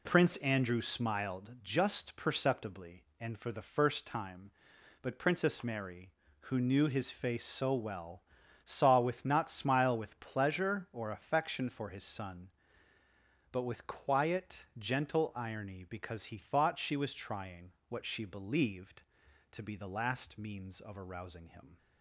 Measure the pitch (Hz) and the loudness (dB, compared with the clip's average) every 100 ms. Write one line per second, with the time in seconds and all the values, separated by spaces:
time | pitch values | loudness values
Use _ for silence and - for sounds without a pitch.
0 | - 175 175 - 135 135 120 120 - - | 8 8 8 4 2 4 4 2 0 0
1 | 113 104 101 92 104 123 101 120 202 - | 0 0 -2 -4 -10 -14 0 2 4 2
2 | - - 160 - 143 123 110 92 87 90 | -4 -2 0 2 2 2 -4 -10 -14 -16
3 | _ _ 117 110 120 110 - - 147 - | _ _ -8 -6 -6 -6 -4 2 4 2
4 | - 120 95 90 98 _ - - - _ | -4 -4 -4 -10 -16 _ -20 -20 -20 _
5 | 127 - 180 175 156 - 120 110 95 90 | -8 0 0 2 0 0 -4 -4 -8 -12
6 | 92 _ _ _ - 131 123 135 151 135 | -18 _ _ _ -2 0 4 4 4 2
7 | 120 - 123 120 - - 131 131 107 95 | -2 -2 -2 -2 -2 -2 0 0 -2 -6
8 | 85 92 _ _ _ _ - - 139 127 | -10 -14 _ _ _ _ -8 4 8 8
9 | 123 120 135 147 160 - 139 131 127 117 | 6 -2 2 2 2 0 4 4 4 2
10 | 104 - - 131 143 160 190 202 180 120 | -4 -12 -6 2 2 2 -2 -2 -6 -8
11 | 107 104 - 160 - - 127 - 104 92 | -6 -6 0 0 0 -4 -4 -4 -8 -6
12 | - - 101 90 92 _ _ _ _ _ | -6 -6 -6 -10 -16 _ _ _ _ _
13 | _ _ _ _ _ 127 123 113 - - | _ _ _ _ _ -2 -2 -4 -8 -8
14 | - 135 156 185 - - - - 104 131 | 2 4 4 0 -4 -18 -16 -10 0 0
15 | 151 165 160 120 113 110 98 92 90 113 | 2 2 0 -2 -6 -6 -8 -10 -10 -10
16 | - 113 - 110 - 143 160 - - 143 | -6 -6 -6 -10 0 4 4 2 -4 -2
17 | 143 - - 104 95 87 90 _ _ 117 | -2 -4 -6 -6 -6 -12 -18 _ _ -8
18 | - - 104 101 98 151 120 92 95 - | -6 -6 -6 -8 -2 2 2 0 -14 -20
19 | _ _ _ _ _ - 104 104 101 101 | _ _ _ _ _ -12 -8 -8 -6 -2
20 | 120 127 - - 107 101 95 - - 98 | 0 -2 -6 -8 -8 -8 -10 -12 -12 -12
21 | 92 90 90 90 85 87 - 82 _ _ | -10 -10 -10 -12 -16 -18 -20 -20 _ _